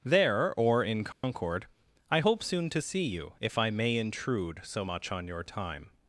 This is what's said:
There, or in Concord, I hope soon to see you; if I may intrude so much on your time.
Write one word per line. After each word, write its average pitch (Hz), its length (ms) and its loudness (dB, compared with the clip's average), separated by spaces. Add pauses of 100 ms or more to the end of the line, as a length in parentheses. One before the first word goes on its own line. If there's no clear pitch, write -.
There, 143 520 4
or 117 280 6
in 107 200 0
Concord, 95 640 -4 (420)
I 156 120 4
hope 220 220 4
soon 170 280 -2
to 156 120 0
see 185 220 -2
you; 90 380 -4
if 117 160 -2
I 110 140 2
may 117 260 2
intrude 107 680 -2
so 101 220 -4
much 90 300 -4
on 90 160 -6
your 85 160 -6
time. 80 460 -8 (180)